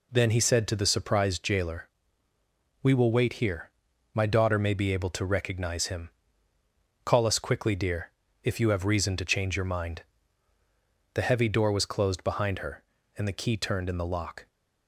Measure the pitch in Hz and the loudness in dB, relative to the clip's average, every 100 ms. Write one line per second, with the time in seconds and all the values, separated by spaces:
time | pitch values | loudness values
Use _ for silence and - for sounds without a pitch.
0 | _ 120 117 117 - 120 101 104 101 110 | _ 2 4 2 4 2 2 -2 0 0
1 | - 107 98 90 - 98 85 82 - _ | 0 0 2 -2 -2 0 0 -6 -14 _
2 | _ _ _ _ _ _ _ _ 135 135 | _ _ _ _ _ _ _ _ 2 4
3 | 120 117 120 - 113 80 - _ _ _ | 4 4 2 0 -4 -4 -12 _ _ _
4 | _ 113 107 110 110 107 104 101 98 95 | _ -2 2 4 4 2 2 0 0 0
5 | 92 - 92 95 - 92 87 85 - 90 | -2 -4 -2 -2 -2 -6 -6 -4 -4 -6
6 | 85 _ _ _ _ _ _ _ _ _ | -10 _ _ _ _ _ _ _ _ _
7 | - 123 113 - - 123 117 95 92 85 | 2 4 4 -2 -2 -2 0 0 -2 -2
8 | - _ _ _ 123 - 113 101 95 104 | -8 _ _ _ -4 0 0 2 2 2
9 | 98 90 92 104 95 92 92 90 85 82 | 0 -2 -2 -2 -2 -2 -4 -4 -6 -10
10 | - _ _ _ _ _ _ _ _ _ | -16 _ _ _ _ _ _ _ _ _
11 | _ - - 123 117 107 107 101 - - | _ -4 0 2 2 2 2 0 -2 0
12 | 98 90 - - 104 92 76 71 _ _ | 0 0 -4 -2 -4 -4 -8 -12 _ _
13 | _ - 104 92 - 110 - 98 90 87 | _ -6 -6 -2 -2 -2 -2 -2 -2 -4
14 | 87 90 82 - - _ _ _ | -2 -4 -6 -14 -20 _ _ _